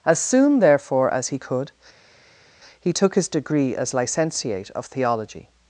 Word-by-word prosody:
As 165 +1 +4
soon, 270 - +4
therefore, 140 - +3
as 130 -1 -1
he 140 - -5
could, 130 0 -6 1.1
he 175 - -1
took 195 +2 +2
his 195 -5 +1
degree 145 -3 -1
as 130 - -4
Licentiate 125 - -2
of - - -9
Theology. 120 -5 -4
140 Hz, 150 wpm, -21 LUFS, 130-165 Hz, 1.1 s, As